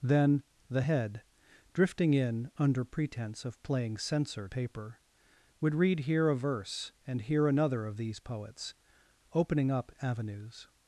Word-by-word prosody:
Then 145 +1 +6 0.3
the 130 +1 +1
Head, 120 -7 0 0.5
drifting 175 -3 +4
in 125 -1 +1
under 135 -4 +3
pretense 120 -6 -5
of 125 -3 -9
playing 120 -6 -1
censor 140 -6 -2
paper, 115 0 -7 0.6
would 155 -1 +2
read 180 +1 +4
here 160 +2 +3
a 145 - +4
verse 130 -6 -3
and 125 -3 -4
here 150 +6 +3
another 140 -6 +2
of 105 -1 -7
these 110 -3 -6
poets, 110 -1 -9 0.6
opening 160 -5 +3
up 125 -3 -2
avenues. 115 -4 -6
130 Hz, 140 wpm, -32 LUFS, 115-150 Hz, 0.6 s, Then